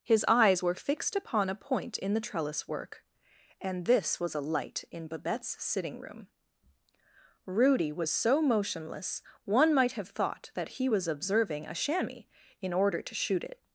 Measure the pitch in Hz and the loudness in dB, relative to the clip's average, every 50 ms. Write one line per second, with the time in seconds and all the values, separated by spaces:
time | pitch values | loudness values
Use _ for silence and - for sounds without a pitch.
0 | _ - 226 214 220 - 226 247 226 202 190 170 180 175 180 - - - 294 - | _ 4 4 4 6 4 6 6 8 6 6 4 2 0 0 0 0 -2 -2 0
1 | - - - 403 - - - 214 190 185 196 - - - 269 196 151 - - - | -2 -4 -4 -4 -4 0 0 0 0 0 -2 -6 -4 -2 -2 -2 -2 -4 -8 -4
2 | - 196 208 220 220 - - 170 151 147 147 - - - 156 - - - - - | -2 0 0 0 -2 -2 -4 -2 -2 -2 -4 -6 -6 -6 -6 -6 -6 -10 -14 -20
3 | _ _ _ _ _ _ _ _ _ _ _ _ - 190 185 180 170 196 240 220 | _ _ _ _ _ _ _ _ _ _ _ _ -6 -4 -4 -2 4 4 4 4
4 | 165 - - - 180 165 - 151 139 151 160 143 - - _ - - _ - 170 | 4 0 -2 -2 -2 -2 -2 -2 -2 0 0 -2 -2 -2 _ -10 -10 _ -10 -10
5 | 165 151 160 160 175 170 202 254 - - - - - - - 196 170 147 147 - | -8 -8 -8 -6 -4 -4 -4 -4 -4 -10 -10 -8 -8 -4 -4 -4 -4 -4 -8 -8
6 | - - - - - _ _ _ _ _ _ _ _ _ _ _ _ _ _ _ | -12 -12 -14 -14 -16 _ _ _ _ _ _ _ _ _ _ _ _ _ _ _
7 | _ _ _ - - _ _ _ _ - 185 208 247 277 277 226 165 151 151 165 | _ _ _ -20 -20 _ _ _ _ -2 4 6 6 6 6 4 2 -2 0 -2
8 | 170 156 - - - 226 262 311 311 277 226 214 202 - - 165 156 160 - - | -4 -2 -2 0 2 2 2 4 4 4 4 2 2 -2 -6 -8 -8 -8 -8 -8
9 | 180 - - - _ - - _ _ - 202 240 302 320 302 277 254 247 - 226 | -8 -8 -10 -10 _ -18 -20 _ _ 0 4 4 4 4 4 4 2 2 0 -6
10 | 185 - _ - 202 156 - - - - _ 190 170 - - - 254 262 226 190 | -8 -6 _ -2 0 0 -2 -6 -14 -10 _ -6 -6 -6 -4 -4 0 2 2 2
11 | 180 175 151 143 170 185 196 220 220 - 151 151 156 - 170 - - - 311 370 | 0 -2 -4 -4 -2 0 2 2 2 0 -2 -6 -6 -8 -6 -4 -2 -2 0 0
12 | 240 - - - - _ _ _ _ _ _ _ - 185 175 180 196 202 170 165 | -2 -4 -6 -12 -16 _ _ _ _ _ _ _ -6 -2 0 2 2 2 2 -2
13 | - - 220 - - - 196 175 - - - _ _ _ | -6 -6 -6 -6 -2 0 0 0 0 -4 -12 _ _ _